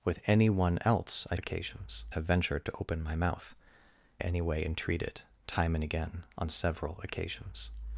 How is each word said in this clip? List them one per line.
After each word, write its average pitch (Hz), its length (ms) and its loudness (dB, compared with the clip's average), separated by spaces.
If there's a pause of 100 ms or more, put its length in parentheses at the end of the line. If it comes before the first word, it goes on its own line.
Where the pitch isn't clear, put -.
With 87 220 0
any 110 240 8
one 90 340 4
else - 460 2
I 90 80 0
occasions - 760 -6
have 82 140 -4
ventured 85 400 2
to - 140 -4
open 80 240 -2
my 78 120 -2
mouth, 82 400 -2 (640)
anyway 82 460 0
entreated 80 580 -2 (240)
time 82 280 2
and 78 100 0
again 80 400 -4 (120)
on 82 120 -2
several 78 540 0
occasions. - 680 -8 (260)